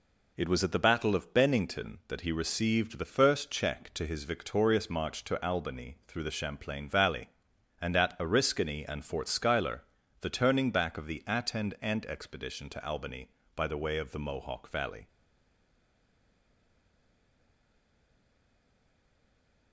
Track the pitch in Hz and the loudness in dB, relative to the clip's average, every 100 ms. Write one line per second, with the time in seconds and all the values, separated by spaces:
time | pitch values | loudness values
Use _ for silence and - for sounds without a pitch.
0 | _ _ _ - 82 87 90 90 110 117 | _ _ _ -4 2 2 2 4 4 6
1 | 110 95 - 123 139 123 90 - - - | 4 0 2 4 4 4 0 -6 -10 -14
2 | - 67 87 80 82 - 113 113 107 65 | -8 -4 -2 -2 -2 0 2 2 0 -6
3 | 82 - 139 143 - - 92 - - - | -6 6 6 6 -2 -2 -2 -2 -10 -6
4 | 78 78 71 82 - 104 110 110 - 82 | -4 -4 -4 -8 -2 2 4 4 2 -2
5 | 78 - - 92 87 90 73 65 62 73 | -2 -6 -4 -2 0 -2 -2 -8 -12 -16
6 | - 85 76 - 76 71 - 71 71 98 | -12 -6 -4 -4 -6 -6 -8 -8 0 4
7 | 95 65 - _ _ _ _ _ 87 87 | 4 2 -10 _ _ _ _ _ 2 4
8 | 90 - 85 113 135 - 80 73 65 73 | 2 0 2 2 2 0 -2 -2 -6 -8
9 | - 80 - - 117 117 73 60 _ _ | -4 -4 -2 0 2 2 0 -4 _ _
10 | _ _ 92 - 123 135 131 92 85 - | _ _ -6 2 4 4 2 2 0 -4
11 | 78 80 - 113 - 110 104 - 113 107 | -8 -8 -4 -4 -2 -4 -4 -4 -2 -2
12 | - 76 - 65 65 - 71 - - 76 | -4 -10 -10 -10 -8 -8 -10 -8 -4 -4
13 | 67 64 62 _ _ - 78 73 78 78 | -6 -10 -14 _ _ -4 -2 0 0 -2
14 | 76 78 73 67 67 62 - 78 65 53 | -2 -6 -6 -6 -8 -10 -6 -4 -4 -8
15 | - _ _ _ _ _ _ _ _ _ | -18 _ _ _ _ _ _ _ _ _
16 | _ _ _ _ _ _ _ _ _ _ | _ _ _ _ _ _ _ _ _ _
17 | _ _ _ _ _ _ _ _ _ _ | _ _ _ _ _ _ _ _ _ _
18 | _ _ _ _ _ _ _ _ _ _ | _ _ _ _ _ _ _ _ _ _
19 | _ _ _ _ _ _ _ | _ _ _ _ _ _ _